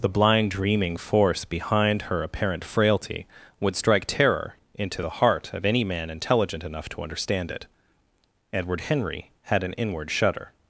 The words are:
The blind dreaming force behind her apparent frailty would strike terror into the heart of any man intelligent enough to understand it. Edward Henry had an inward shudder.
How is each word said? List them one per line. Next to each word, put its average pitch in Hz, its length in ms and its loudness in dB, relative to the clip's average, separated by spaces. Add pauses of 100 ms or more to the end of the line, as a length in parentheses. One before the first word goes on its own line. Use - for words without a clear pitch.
The 98 80 2
blind 107 400 4
dreaming 98 480 0
force 101 480 2
behind 104 580 0
her 85 200 -2
apparent 85 420 -4
frailty 104 640 0 (320)
would 98 160 0
strike 104 300 2
terror - 500 0 (180)
into - 280 -6
the - 180 -6
heart 110 340 2
of 92 140 -4
any 117 180 4
man 85 240 -4
intelligent 82 540 0
enough 78 280 -8
to - 120 -10
understand 82 480 -4
it. - 160 -10 (840)
Edward 90 300 -4
Henry 117 500 -4 (120)
had 98 200 0
an 90 100 -4
inward 85 380 -6
shudder. - 400 0 (180)